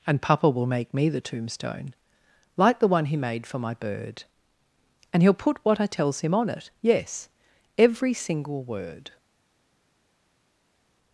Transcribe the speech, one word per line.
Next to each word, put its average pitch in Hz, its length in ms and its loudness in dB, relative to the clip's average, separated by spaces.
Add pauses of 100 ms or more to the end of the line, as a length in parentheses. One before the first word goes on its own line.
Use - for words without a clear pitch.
And 147 140 2
papa 156 280 4
will 123 160 0
make 123 280 -4
me 143 160 2
the 143 120 -4
tombstone, 120 720 -8 (640)
like 220 220 4
the 220 80 4
one 170 180 2
he 151 120 -2
made 117 280 -4
for - 140 -8
my 117 160 -4
bird; 110 480 -10 (880)
And 175 80 6
he'll 190 120 8
put - 300 0
what 214 160 2
I 208 80 2
tells 143 340 -2
him 160 120 0
on 220 160 0
it - 220 -10 (100)
yes, - 460 0 (500)
every 240 360 4
single 147 500 -6
word! 101 480 -10 (2000)